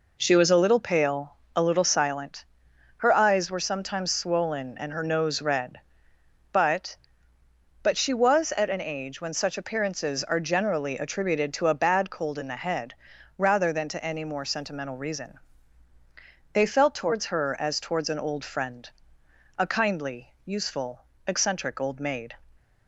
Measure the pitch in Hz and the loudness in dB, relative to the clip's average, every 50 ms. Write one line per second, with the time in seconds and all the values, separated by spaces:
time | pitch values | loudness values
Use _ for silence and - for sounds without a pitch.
0 | _ _ _ _ - - 180 175 175 165 180 175 180 196 233 240 - - 180 160 | _ _ _ _ 4 6 6 6 8 8 6 6 6 6 4 2 2 2 2 2
1 | 147 143 143 143 143 147 - _ _ _ _ 170 170 170 165 175 180 - - 165 | 4 2 0 -2 -6 -10 -18 _ _ _ _ 2 2 4 4 2 2 2 2 2
2 | 147 143 139 139 143 147 - - - _ _ _ _ _ _ _ _ _ _ _ | 2 0 -2 -6 -8 -12 -16 -18 -20 _ _ _ _ _ _ _ _ _ _ _
3 | - 233 180 - 214 208 196 190 175 175 185 180 - - 196 196 190 - 202 190 | 2 4 6 6 6 6 4 2 0 -2 -4 -4 -4 -4 -4 -4 -4 -4 -4 -4
4 | 185 170 - - - 175 170 170 170 160 151 139 131 127 120 - 143 151 147 160 | -2 -2 -4 -4 -2 0 0 2 2 0 -2 -4 -6 -8 -8 -8 -8 -8 -6 -4
5 | 160 160 160 160 160 156 147 143 147 151 143 131 127 127 - - _ _ _ _ | -2 0 0 0 0 0 -2 -2 0 0 0 0 -2 -6 -12 -20 _ _ _ _
6 | _ _ _ _ _ _ _ _ _ _ - 196 170 151 160 185 - - - _ | _ _ _ _ _ _ _ _ _ _ 2 4 4 4 2 0 -4 -12 -16 _
7 | _ _ _ _ _ _ _ _ _ _ _ _ _ _ _ - - 214 - - | _ _ _ _ _ _ _ _ _ _ _ _ _ _ _ 0 0 0 2 2
8 | - - 262 226 240 247 277 320 320 - - - 208 - 190 185 - 156 151 139 | -2 -2 2 4 6 6 6 4 2 0 0 0 0 0 0 -4 -4 -6 -6 -6
9 | 131 135 135 - 170 165 160 - - 190 - 202 185 - 220 220 208 196 180 - | -8 -10 -10 -8 -8 -6 -4 -2 -2 -2 -2 -4 -8 -6 -4 -2 -2 -2 -2 -2
10 | - 151 139 135 143 - 165 165 160 151 175 180 208 214 180 151 143 143 135 - | -4 -2 -2 -4 -2 -2 -2 -2 0 0 0 2 2 2 0 0 -2 -4 -4 -6
11 | 139 - - 196 196 190 165 147 147 143 - - 175 160 151 135 160 170 180 190 | -6 -6 -4 -2 0 0 0 0 0 -2 -2 0 0 0 2 4 4 4 4 4
12 | 196 - - - 165 151 147 143 139 135 123 123 - 180 175 143 117 127 - _ | 2 0 -4 -4 -4 -4 -4 -6 -6 -8 -8 -6 -4 -4 -4 -4 -4 -8 -14 _
13 | - - - - - - _ - 190 196 202 202 180 170 156 156 156 151 - 165 | -20 -20 -20 -20 -20 -20 _ 0 2 4 4 4 2 2 0 0 -4 -4 -6 -6
14 | - 160 160 160 156 156 151 143 139 - - 151 143 - 147 139 139 139 131 127 | -6 -6 -6 -4 -6 -6 -6 -6 -4 -4 -6 -6 -6 -8 -8 -8 -8 -8 -8 -6
15 | 139 151 156 147 123 - - - - _ - - _ _ _ - - _ - - | -6 -6 -6 -6 -10 -12 -14 -20 -20 _ -20 -20 _ _ _ -20 -20 _ -20 -20
16 | - _ _ - - - - _ _ _ _ 208 214 208 - 269 277 294 285 - | -20 _ _ -20 -20 -20 -20 _ _ _ _ 2 2 4 6 4 4 4 4 0
17 | - 170 226 214 - - 180 160 147 139 135 - 156 151 147 - - - 170 165 | -2 -2 0 -2 -2 -4 -2 -2 0 -2 -2 -2 -2 -4 -4 -4 -4 -2 -2 -2
18 | 151 151 156 151 143 151 147 147 - - - 147 131 127 123 120 120 - _ _ | 0 -2 -4 -4 -4 -4 -6 -6 -8 -6 -6 -6 -6 -6 -8 -14 -20 -20 _ _
19 | _ - - _ _ _ _ _ _ _ _ - 185 - - 214 226 208 196 160 | _ -20 -20 _ _ _ _ _ _ _ _ -4 -2 -2 0 0 0 0 0 -2
20 | 143 139 123 120 127 _ _ _ _ - 196 208 - - - 147 127 123 123 - | -4 -6 -8 -10 -16 _ _ _ _ -6 -6 -6 -6 -4 -4 -6 -6 -6 -8 -14
21 | _ _ _ _ _ - 180 - - 208 190 175 - 135 - - 135 139 135 131 | _ _ _ _ _ -4 -2 0 0 0 -2 -2 -4 -6 -4 -2 -4 -4 -4 -4
22 | 143 143 139 123 113 120 - - - - - _ _ _ _ _ _ | -4 -4 -4 -4 -8 -12 -16 -20 -20 -20 -20 _ _ _ _ _ _